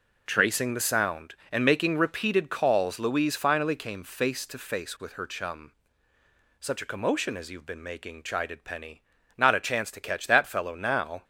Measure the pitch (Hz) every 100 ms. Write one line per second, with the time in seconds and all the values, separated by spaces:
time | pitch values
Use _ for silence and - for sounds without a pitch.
0 | _ _ - - 101 - 127 120 - 117
1 | 101 80 78 - - 117 127 151 165 156
2 | 160 - 220 190 156 - 143 107 90 92
3 | 117 143 151 - 143 151 151 147 117 98
4 | 90 - 127 127 - 131 - 98 85 -
5 | 87 - 87 - 90 80 76 _ _ _
6 | _ _ _ _ _ _ - 131 - 104
7 | 123 302 - 98 82 90 76 82 87 87
8 | 90 82 - 95 82 80 - 82 80 80
9 | _ _ _ - 131 101 - 120 107 -
10 | - 90 - 123 - 104 87 85 107 131
11 | 78 90